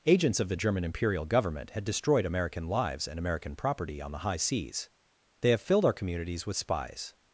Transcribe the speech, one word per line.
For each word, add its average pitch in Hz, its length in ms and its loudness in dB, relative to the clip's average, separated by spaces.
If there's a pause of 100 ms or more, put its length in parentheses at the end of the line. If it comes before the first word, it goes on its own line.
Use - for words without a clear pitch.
Agents 165 320 6
of 95 100 0
the 95 60 0
German 95 320 2
imperial 85 400 0
government 80 460 0
had 107 120 -6
destroyed 110 400 2
American 85 440 -2
lives 90 380 -2
and 80 140 -8
American 82 340 -2
property 80 460 -4
on 73 120 -8
the 73 80 -8
high 90 180 -2
seas. - 500 -4 (540)
They 123 80 6
have 113 100 6
filled 202 240 4
our 131 80 6
communities 85 540 -4
with 101 100 -4
spies. - 580 -4 (200)